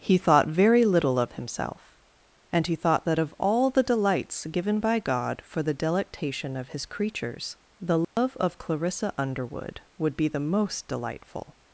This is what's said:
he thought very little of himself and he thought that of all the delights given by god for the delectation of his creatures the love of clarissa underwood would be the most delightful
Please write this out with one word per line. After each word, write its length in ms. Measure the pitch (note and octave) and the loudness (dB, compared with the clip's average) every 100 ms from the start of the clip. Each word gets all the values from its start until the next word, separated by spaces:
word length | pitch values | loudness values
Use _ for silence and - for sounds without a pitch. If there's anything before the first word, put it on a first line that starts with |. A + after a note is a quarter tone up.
he 140 | - F#3 | 4 2
thought 300 | F3+ D3 - | 6 6 6
very 360 | D#3+ G#3 A#3+ | 4 4 6
little 360 | A3+ F3 C#3+ B2+ | 4 4 4 2
of 140 | A#2+ | 0
himself 640 | - A#2+ - - - - _ _ _ _ _ _ | -4 -10 -6 -6 -8 -20 _ _ _ _ _ _
and 140 | E3+ D#3+ | -2 0
he 100 | E3 | 0
thought 260 | E3+ D#3+ | 2 2
that 160 | - D#3+ | 2 0
of 160 | D#3+ - | 0 0
all 320 | G3 A3+ C4 | 0 2 2
the 140 | C4 | 2
delights 600 | B3 A#3 G3+ E3 - - D#3+ | 2 2 2 0 -2 -10 -4
given 340 | F3 F#3+ G#3+ | -4 -2 0
by 200 | A3 A3+ | 0 0
god 420 | G#3+ B2+ B2 A#2+ - | 0 -2 -2 -6 -6
for 160 | - | -4
the 120 | D#3 | -2
delectation 840 | C#3 D#3+ F3+ - - D3 - C#3 C3 | 0 0 0 -4 -6 -6 -6 -6 -8
of 140 | B2+ | -8
his 160 | C#3+ - | -10 -10
creatures 720 | - G#3+ - A#2+ - - - _ _ | -4 -4 -4 -8 -8 -12 -14 _ _
the 180 | F3 E3 | 0 0
love 380 | E3 - C4 - | 0 0 -2 0
of 180 | F3 - | -2 -2
clarissa 560 | - D#3 E3+ - G#3 - | -6 -2 -2 -2 -6 -4
underwood 640 | C3+ C3 B2 - - - - - | -4 -4 -6 -8 -10 -12 -20 -4
would 180 | D#3 C#3 | -2 0
be 140 | D#3 | -2
the 100 | D3 | 0
most 480 | D3 G3 G#3 - - | 0 0 0 -4 -6
delightful 720 | B2 A#2+ - - - - _ _ | -6 -6 -8 -12 -12 -12 _ _